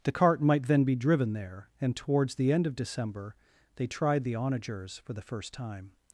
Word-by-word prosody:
The 140 - +1
cart 170 +1 +4
might 145 -3 +4
then 145 -1 +5
be 135 -1 +2
driven 130 -3 +2
there, 100 -1 -11
and 130 -3 0
towards 140 -1 0
the 135 +1 +2
end 170 +2 +2
of 145 -5 -4
December 105 -5 -7 0.4
they 125 - -3
tried 145 -1 0
the 120 -2 -3
onagers 115 -7 -5
for - - -9
the 105 -3 -10
first 105 +1 -10
time. 100 -7 -11
125 Hz, 205 wpm, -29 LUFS, 105-140 Hz, 0.4 s, then